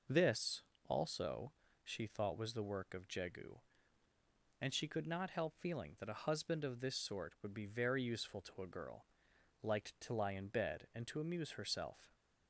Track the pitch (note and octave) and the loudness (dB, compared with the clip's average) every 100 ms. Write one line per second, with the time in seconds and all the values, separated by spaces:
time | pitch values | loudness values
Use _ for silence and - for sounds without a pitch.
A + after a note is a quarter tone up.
0 | - C#3+ E3+ A2+ - - - _ - - | 6 8 8 6 0 -4 -8 _ 0 2
1 | - - E2+ A#1+ C#3 _ _ _ - - | 2 0 -2 -2 -6 _ _ _ -10 -6
2 | A2 - G2+ F2+ A2+ A#2 G2+ G2 F#2 F#2 | -4 0 0 0 -2 -2 0 -2 -2 -8
3 | F2+ F#2+ F2+ - - - _ _ _ _ | -4 -2 -2 -4 -12 -14 _ _ _ _
4 | _ _ _ _ _ _ C3+ - D3+ E3 | _ _ _ _ _ _ -2 0 0 0
5 | D#3 E3+ F#3 - D#3+ - F3 D#3 D#2 - | 0 0 0 0 0 0 -2 -2 -4 -6
6 | G#2 G#2 - D#3 - D#3+ C#3+ A#2+ C3 - | -6 -2 0 0 2 0 0 0 0 0
7 | - G2+ D#2 - G#2 G#2 G2+ A2 A#2+ C3+ | -2 -2 -2 -6 -6 -4 -4 2 4 4
8 | B2 A#2 - G2+ - - F2+ F2+ C#2 A1 | 2 0 -2 -6 -8 -8 -6 -4 -6 -8
9 | - _ _ _ _ _ G#2+ G#2 - - | -16 _ _ _ _ _ 2 2 0 -14
10 | - A#2 G2+ G2 G2 A#2 F2+ D#2+ - A#2 | -2 2 2 0 0 2 2 0 -6 -8
11 | A#2 D3+ D#3 F3 D3+ - G2+ - D2 - | -4 -2 -2 -2 -4 -4 -2 -2 -2 -8
12 | - _ _ _ | -20 _ _ _